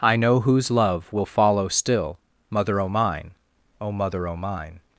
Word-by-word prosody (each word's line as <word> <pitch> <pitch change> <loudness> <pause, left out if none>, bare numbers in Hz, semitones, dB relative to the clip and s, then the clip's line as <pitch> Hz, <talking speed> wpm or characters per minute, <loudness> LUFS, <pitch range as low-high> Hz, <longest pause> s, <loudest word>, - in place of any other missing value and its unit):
I 115 0 +6
know 120 +2 +4
whose 130 0 +2
love 95 -7 +1
will 105 -2 -2
follow 100 -1 +3
still, - - 0 0.3
Mother 105 -1 0
o' 95 - -2
mine, 110 +4 -2 0.5
O 105 0 -6
mother 95 -3 -4
o' 85 -1 -6
mine! 90 -2 -8
100 Hz, 170 wpm, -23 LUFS, 95-115 Hz, 0.5 s, I